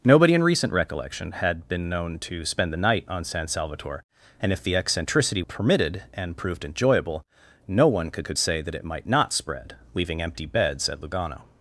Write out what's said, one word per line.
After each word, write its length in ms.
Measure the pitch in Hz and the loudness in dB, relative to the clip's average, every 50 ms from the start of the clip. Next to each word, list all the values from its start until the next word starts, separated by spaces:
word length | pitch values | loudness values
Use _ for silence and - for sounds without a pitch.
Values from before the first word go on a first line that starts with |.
| - | 10
Nobody 300 | 123 139 156 170 165 170 | 10 10 10 10 8 6
in 80 | 170 | 6
recent 320 | 165 170 170 - - - - | 4 2 2 2 0 0 0
recollection 600 | 90 82 - - 73 64 - - - 90 82 - | 0 0 0 -4 -8 -8 -8 -10 -8 -8 -8 -6
had 340 | - 98 87 85 82 80 | -2 0 0 0 -2 -4
been 200 | _ 90 87 87 | _ -4 -4 -2
known 300 | 85 87 87 85 85 82 80 | -2 -2 -4 -4 -4 -6 -8
to 240 | - - 87 85 80 | -8 -8 -8 -6 -6
spend 300 | - - - 92 82 78 | -4 -2 0 0 0 0
the 40 | |
night 280 | 87 92 110 117 92 - | 0 2 2 2 0 -2
on 160 | - 90 90 82 | -6 -8 -6 -6
San 240 | - - 85 80 | -6 -6 -6 -4
Salvatore, 540 | 78 - 82 80 78 76 71 - 71 69 69 _ _ _ _ _ - _ _ | -4 -4 -4 -4 -6 -8 -10 -10 -10 -10 -10 _ _ _ _ _ -20 _ _
and 120 | - 95 | 0 0
if 120 | 95 85 - | 0 0 0
the 120 | 95 90 | 0 0
eccentricity 680 | 92 90 - - 90 80 - - 156 131 - - 95 | 2 2 0 -2 -2 -2 2 2 2 2 2 -2 -2
permitted 600 | 87 - - - 101 131 196 - 85 78 82 92 - - | -4 -6 -6 -2 2 4 4 4 2 0 -2 -8 -12 -12
and 240 | - 101 92 87 85 | -10 -8 -8 -8 -8
proved 280 | - - 95 87 80 - | -6 -4 -4 -4 -4 -8
enjoyable, 580 | 73 78 - 120 131 131 90 78 82 80 73 - _ _ _ _ _ _ _ _ - | -10 -4 0 2 4 4 4 2 -2 -8 -8 -10 _ _ _ _ _ _ _ _ -2
no 180 | 92 107 151 | 2 4 4
one 240 | 160 113 90 82 80 | 4 4 2 -2 -4
could 160 | - - | -6 -8
could 160 | 78 - 80 | -6 -4 -4
say 240 | - - - 82 80 | -2 0 0 0 -2
that 140 | 73 82 78 | -2 -6 -8
it 100 | 76 - | -8 -8
might 220 | 82 80 73 - | -8 -8 -8 -2
not 260 | - 120 147 131 - - | 0 2 2 2 0 -2
spread, 420 | - - - 71 64 58 - - - - - - | -6 -4 -6 -8 -8 -10 -16 -18 -20 -20 -6 -2
leaving 260 | 90 87 85 82 82 | -2 -2 -2 -2 -4
empty 240 | 82 82 - - 80 | -4 -6 -6 -8 -12
beds 420 | 76 - 113 101 73 71 67 - | -2 0 2 2 2 0 -2 -4
at 140 | 73 73 71 | -6 -4 -6
Lugano. 400 | - 80 90 92 87 80 65 - - _ _ _ | -8 -6 -4 -4 -4 -4 -8 -12 -18 _ _ _